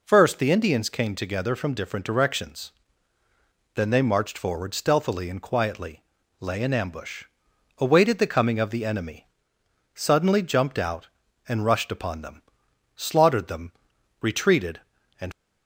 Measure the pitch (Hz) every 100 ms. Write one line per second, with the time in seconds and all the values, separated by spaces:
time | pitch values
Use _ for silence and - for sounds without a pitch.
0 | - 208 156 - 131 196 220 123 107 -
1 | 110 95 95 98 98 127 151 120 92 104
2 | 92 117 139 - 76 76 - _ _ _
3 | _ _ _ _ _ _ _ - 107 123
4 | 131 101 110 - 95 85 98 - - 151
5 | - 90 90 95 - 123 110 - 85 78
6 | _ _ _ _ 92 95 127 123 90 82
7 | - - - _ _ _ _ _ 131 160
8 | 208 214 208 - 117 110 107 117 107 107
9 | 85 76 _ _ _ _ _ _ _ -
10 | - 147 185 202 175 127 135 - 87 82
11 | - _ _ _ - 113 107 113 - 90
12 | 95 80 73 - _ _ _ _ _ -
13 | - 160 160 123 90 82 85 _ _ _
14 | _ _ 113 - - 165 87 80 _ _
15 | _ _ 90 - _ _